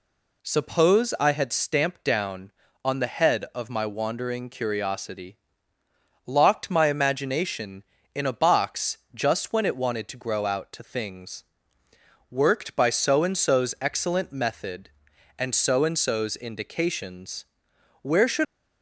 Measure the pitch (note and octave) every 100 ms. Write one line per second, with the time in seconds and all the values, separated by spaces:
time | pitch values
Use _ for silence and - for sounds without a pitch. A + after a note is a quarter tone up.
0 | _ _ _ _ - D#3 - - E3 G3+
1 | A#3 - D3 D3 C3 - - D3 E3 -
2 | - A2+ G2 F#2+ F#2+ _ _ _ C3 C3
3 | B2 - D#3+ A2+ - B2 A2+ A#2 A2 G#2
4 | A2 A#2 B2 B2 B2 - A2 G#2 G2+ G2
5 | - F#2+ F#2 - _ _ _ _ _ _
6 | _ _ - C#3 E3 G#3+ - F3 D#3 D3
7 | C#3 C3+ C3+ C3+ F3 - G2+ G2 _ _
8 | _ - C#3+ A#2 E3 C#3+ G2+ - - -
9 | _ A2+ C#3+ E3+ - A3 G3+ B2+ B2+ A#2
10 | G#2+ B2 A#2 G#2+ G#2 G2 - - - B2+
11 | G#2 F#2 F2+ - _ _ _ _ _ _
12 | _ _ _ C3 D3+ A3 - - A#2+ -
13 | - C#3 F3+ F#3+ - C3 B2+ - C#3 -
14 | F3 F3+ F3 C3+ A#2 - G2 F#2 F#2+ _
15 | _ _ _ - B2+ A#2+ - C3 D#3 E3
16 | - A2+ A2 - A#2+ G#2+ G#2 - E3+ -
17 | F#2+ F2+ F#2 - - _ _ _ _ _
18 | C3+ E3 A#3+ - D#4 _ _ _